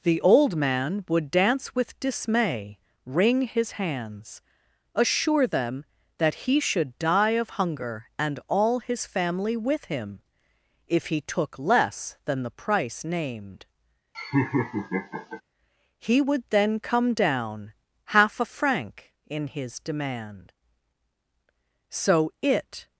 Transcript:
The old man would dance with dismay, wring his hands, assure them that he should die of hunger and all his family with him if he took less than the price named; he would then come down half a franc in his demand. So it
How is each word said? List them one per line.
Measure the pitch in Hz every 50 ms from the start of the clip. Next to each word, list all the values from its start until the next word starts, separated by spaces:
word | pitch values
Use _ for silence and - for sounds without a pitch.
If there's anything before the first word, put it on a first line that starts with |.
| _
The | 175 165 160
old | - 180 214 285 302 247 175
man | 156 147 135 131 127 131 147 190 208 185
would | - 165 170 156 139
dance | - 180 185 220 269 269 - - _
with | 254 233 - - _
dismay, | - 269 - - - - 220 240 233 185 135 110 101 101 104 _ _ _ _ _ _
wring | 127 131 160 196 233 254 262 269
his | 226 - 233 233 - -
hands, | - 196 170 143 127 113 107 107 101 110 - - - _ _ _ _ _ _ _ _ _ _ _
assure | - 240 - - - - 311 302 294 269
them | 196 - 139 123 117 127 139 147 _ _ _ _ _ _
that | _ 165 156 - - - -
he | 269 294
should | - - - 185 151 135 -
die | _ 160 160 175 196 214 220
of | 226 233 233 -
hunger | - - 185 175 156 131 131 120 113 107 - _ _
and | - 151 151 143 127 -
all | - 160 196 214 226 247 247
his | - - 240 - -
family | - - 196 175 175 175 185 196 220 233
with | 233 214 262 294 302 -
him | - 165 127 107 101 101 95 _ _ _ _ _ _ _ _ _ _ _ _ _
if | _ 165 165 -
he | - 165 151
took | - - - 180 156 - -
less | - 131 175 233 233 139 98 - - - - - _ _
than | - 139 131 127
the | 120
price | _ - - - 208 190 143 117 - - -
named; | 160 175 170 156 135 120 110 101 98 92 - - _ _ _ _ _ _ _ _ _ _ - - - - 139 123 - - 131 117 - - - - - 90 95 - - - - - _ - - _ _ _ _ _ _ _ _ _ _ _ _
he | - - 233 269
would | 285 254 285 269 - _
then | - 202 202 214 220 214
come | - - 240 240 240 247 226
down | - 202 160 139 127 117 110 107 107 104 107 - _ _ _ _ _ _ - -
half | 214 208 208 - -
a | 240
franc | - - - 302 277 247 170 113 95 - - - _ _ _ _
in | _ 147 151 151
his | 131 - 151 131 120 - -
demand. | _ - 151 147 143 135 127 117 110 107 104 95 92 - _ _ _ _ _ _ _ _ _ _ _ _ _ _ _ _ _ _ _ _ _ _ _ _ _ _ _ _
So | - - - - 175 160 160 - _ _
it | - 285 247 151 - _ - - - _ _